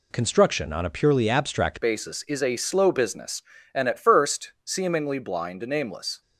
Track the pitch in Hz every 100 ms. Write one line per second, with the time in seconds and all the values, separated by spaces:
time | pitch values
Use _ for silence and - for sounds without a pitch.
0 | _ - 117 - 202 - - 76 87 -
1 | 147 135 107 131 139 - 82 - 117 107
2 | - - - 143 135 117 - 185 190 131
3 | 110 - - - _ - _ - 135 -
4 | 233 190 - - - _ - - 185 165
5 | 147 139 101 87 85 92 117 147 123 82
6 | - - _